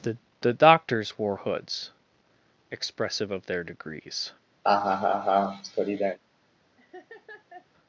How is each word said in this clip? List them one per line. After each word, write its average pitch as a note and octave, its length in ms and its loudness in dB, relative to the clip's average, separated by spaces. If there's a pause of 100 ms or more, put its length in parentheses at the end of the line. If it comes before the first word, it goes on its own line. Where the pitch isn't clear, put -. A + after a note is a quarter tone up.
The A2+ 140 -4 (240)
the A#2+ 120 2
Doctors C3 640 6
wore G2+ 180 0
hoods - 560 -6 (800)
expressive G#2+ 600 -6
of F#2+ 140 -6
their F2+ 180 -4
degrees. - 680 -12 (3500)